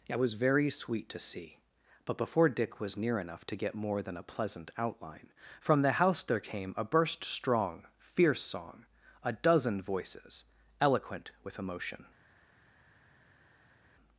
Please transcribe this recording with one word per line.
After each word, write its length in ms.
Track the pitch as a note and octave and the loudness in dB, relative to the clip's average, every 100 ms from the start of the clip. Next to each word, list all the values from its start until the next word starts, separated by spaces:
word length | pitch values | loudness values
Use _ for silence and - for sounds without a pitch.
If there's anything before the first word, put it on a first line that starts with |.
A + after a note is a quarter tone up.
| - | -4
It 120 | B2 | 0
was 140 | B2+ | 0
very 360 | G#2+ B2+ C#3 D3 | 2 2 4 2
sweet 400 | - - A2+ - | -2 -4 -4 -4
to 100 | F2 | -8
see, 400 | - F2+ E2 - _ _ _ _ | -6 -8 -12 -18 _ _ _ _
but 120 | - A#2 | -8 -2
before 320 | A#2 D#3+ D#3+ | 0 4 4
Dick 300 | A#2+ A2+ - | 4 -2 -2
was 180 | G#2 G2+ | -6 -2
near 220 | A#2 A2+ | 0 0
enough 260 | E2+ E2+ | -2 -8
to 100 | - | -10
get 200 | G#2 G2+ | -4 -4
more 260 | G#2+ G#2 G2+ | -2 -2 -2
than 160 | G2 F#2 | -2 -8
a 60 | |
pleasant 480 | - - G#2 - E2 - | -8 -4 -4 -4 -12 -4
outline, 540 | A#2 - D#2+ D#2 - _ - - | -4 -4 -14 -16 -20 _ -20 -8
from 220 | - D3 | 4 6
the 120 | C#3 | 6
house 300 | B2 F#3 F3+ | 6 4 2
there 160 | - A2 | 0 -2
came 340 | - G#2+ F#2+ F#2 | -2 -8 -6 -6
a 60 | |
burst 400 | G#2+ D#3+ D#3+ - | 2 2 2 -4
strong, 640 | - - - A#2 F#2+ E2 - _ | -8 -4 2 2 2 -4 -18 _
fierce 420 | - - E3+ B2 | -4 4 4 4
song 440 | - F2+ E2+ - - _ - - | -4 -8 -10 -18 -20 _ -20 -8
a 80 | B2 | -6
dozen 500 | A2 E3 E3 B2+ G2 | 0 4 4 4 -2
voices, 640 | F#2 F#2+ - - - - - _ _ _ | -2 -4 -4 -10 -10 -14 -14 _ _ _
eloquent 520 | C#3+ B2 - F#2+ - _ | 2 2 -2 -10 -12 _
with 160 | - - | -12 -8
emotion. 460 | F#2+ F2+ - - - _ _ _ _ _ _ _ _ _ _ _ _ _ _ _ _ _ _ _ _ | -8 -6 -8 -10 -18 _ _ _ _ _ _ _ _ _ _ _ _ _ _ _ _ _ _ _ _